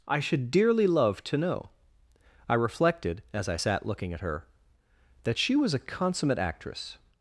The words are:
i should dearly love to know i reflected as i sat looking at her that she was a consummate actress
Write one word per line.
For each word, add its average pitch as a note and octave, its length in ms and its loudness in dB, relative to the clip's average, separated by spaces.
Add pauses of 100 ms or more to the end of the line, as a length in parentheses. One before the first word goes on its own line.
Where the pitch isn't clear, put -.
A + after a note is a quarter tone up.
i D3 120 0
should C#3 300 -2
dearly G#3+ 380 4
love C3+ 380 2
to - 120 -2
know D#3+ 320 -2 (800)
i A#2 60 2
reflected A#2 680 0 (120)
as G2+ 160 -4
i E2+ 80 -2
sat G2 320 -2
looking F#2+ 260 -4
at F2 80 -8
her D#2 260 -6 (760)
that A#2 160 -2
she - 160 0
was C4+ 180 2
a B2+ 60 -2
consummate F3+ 600 -2
actress - 600 -8 (220)